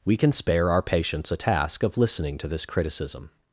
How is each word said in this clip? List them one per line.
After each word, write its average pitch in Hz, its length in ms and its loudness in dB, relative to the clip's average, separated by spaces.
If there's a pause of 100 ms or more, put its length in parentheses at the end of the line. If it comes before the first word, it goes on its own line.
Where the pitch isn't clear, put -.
We 107 140 2
can 147 140 4
spare 87 400 2
our 90 100 4
patients 85 500 -2
a 85 60 -2
task 80 480 -2
of 107 140 -2
listening 82 420 0
to - 80 -6
this 80 180 -4
criticism. 76 680 -4 (220)